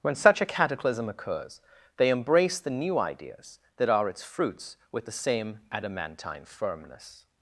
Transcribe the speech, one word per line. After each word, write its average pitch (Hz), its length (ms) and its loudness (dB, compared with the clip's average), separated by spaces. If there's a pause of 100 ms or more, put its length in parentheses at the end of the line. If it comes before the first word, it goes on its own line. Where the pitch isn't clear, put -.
When 143 140 0
such 202 260 8
a 196 40 0
cataclysm 131 640 0
occurs, 80 500 -8 (380)
they 127 120 4
embrace 151 500 4
the - 100 -6
new 151 280 -2
ideas 76 600 -6 (180)
that 120 120 2
are 104 200 4
its - 140 -10
fruits - 540 -4 (140)
with 120 160 -6
the 113 60 -12
same 110 480 -2 (120)
adamantine 82 720 -8
firmness. 78 800 -10 (180)